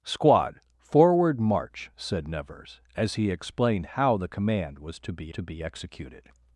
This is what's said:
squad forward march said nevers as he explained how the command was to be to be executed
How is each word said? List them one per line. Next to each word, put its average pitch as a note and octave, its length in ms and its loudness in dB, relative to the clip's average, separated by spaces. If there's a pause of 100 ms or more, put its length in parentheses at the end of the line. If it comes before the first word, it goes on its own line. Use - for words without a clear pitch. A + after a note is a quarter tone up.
squad - 560 2 (200)
forward E3+ 600 4
march G#2 580 0
said D#2 320 -6
nevers - 520 -10 (160)
as G#2+ 180 -2
he G#2+ 160 0
explained G2+ 560 -2
how C3 300 2
the F2 120 -4
command G2 500 -2
was D2+ 220 -12
to F#2 120 -8
be D#2+ 220 -10
to F#2 120 -8
be E2 220 -8
executed - 600 -12 (320)